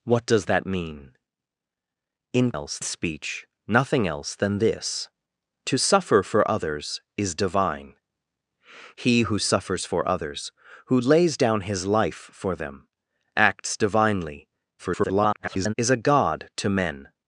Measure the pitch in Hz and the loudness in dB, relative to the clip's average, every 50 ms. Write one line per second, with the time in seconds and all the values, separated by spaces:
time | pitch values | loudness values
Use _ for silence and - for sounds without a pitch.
0 | _ 113 120 117 - - 120 107 92 - 98 90 - 95 95 92 85 80 76 73 | _ 2 2 2 4 4 2 2 4 2 0 0 2 0 -4 -4 -4 -6 -10 -14
1 | 69 65 _ _ _ _ _ _ _ _ _ _ _ _ _ _ _ _ _ _ | -16 -20 _ _ _ _ _ _ _ _ _ _ _ _ _ _ _ _ _ _
2 | _ _ _ _ _ _ - 123 127 123 - 73 73 69 - - - - - _ | _ _ _ _ _ _ 2 2 2 2 0 -4 -8 -8 -10 -8 -8 -10 -6 _
3 | - 87 78 76 - - - - - _ _ _ _ - 104 120 139 - - 135 | -4 -6 -4 -6 -10 -10 -12 -12 -14 _ _ _ _ 2 2 2 2 4 0 2
4 | 104 87 76 73 - - - - 104 101 101 98 113 107 85 85 - - - - | 2 0 -2 -4 -8 -12 -4 -2 0 0 2 2 2 0 0 -2 -6 -8 -8 -8
5 | - - _ _ _ _ _ _ _ _ _ _ _ - 139 127 - - 202 196 | -10 -12 _ _ _ _ _ _ _ _ _ _ _ -2 -2 0 2 2 2 2
6 | 180 - 135 101 92 - - 107 - - 110 98 - 78 76 73 - - - - | 4 4 4 4 4 2 0 2 2 2 0 -2 -2 -4 -6 -6 -8 -10 -12 -12
7 | _ _ _ - 104 95 85 - 101 92 85 98 98 87 76 71 71 69 - _ | _ _ _ -4 -4 -4 -2 -2 -4 0 2 0 0 0 -2 -6 -12 -18 -20 _
8 | _ _ _ _ _ _ _ _ _ _ _ _ _ - - - - - _ - | _ _ _ _ _ _ _ _ _ _ _ _ _ -20 -20 -20 -20 -20 _ -2
9 | - 127 120 120 117 107 107 95 - - 110 101 - - 95 85 - - - 85 | 2 4 4 4 4 2 0 -2 0 2 0 0 0 -2 -6 -6 -4 -4 -2 -2
10 | - - 92 85 85 73 71 - - - _ _ _ - - - _ - 127 127 | 0 0 -2 -2 -4 -8 -10 -12 -14 -14 _ _ _ -20 -20 -20 _ 0 0 0
11 | 120 127 151 165 175 165 135 - 135 113 110 107 87 95 104 90 90 98 104 110 | 4 4 4 4 4 2 2 0 2 2 2 0 -2 -4 -4 -4 0 0 2 2
12 | 104 80 - - - - - - - 98 87 78 78 71 69 67 _ _ _ _ | 0 0 -4 -10 -20 -20 -16 -6 -4 -4 -4 -4 -8 -10 -10 -14 _ _ _ _
13 | _ _ _ _ _ _ _ - 107 101 95 - - - - - 113 101 90 110 | _ _ _ _ _ _ _ 2 2 2 2 -2 -8 -10 -4 -2 -2 0 2 2
14 | 110 110 104 95 85 76 71 71 - _ _ _ _ _ _ _ - 95 87 - | 2 2 2 -2 -4 -6 -10 -14 -20 _ _ _ _ _ _ _ -6 -6 -2 -2
15 | 101 92 95 101 104 107 101 - - - - 95 90 90 107 - 117 110 131 117 | 0 0 2 2 2 0 0 -2 -8 -6 -4 -4 -4 -2 -2 -2 0 0 0 2
16 | 104 143 143 139 107 82 78 71 - - _ - - 107 98 98 92 82 73 69 | 2 2 2 4 2 2 -2 -4 -8 -14 _ -4 -2 0 0 0 0 -2 -4 -8
17 | 67 - _ _ _ | -16 -20 _ _ _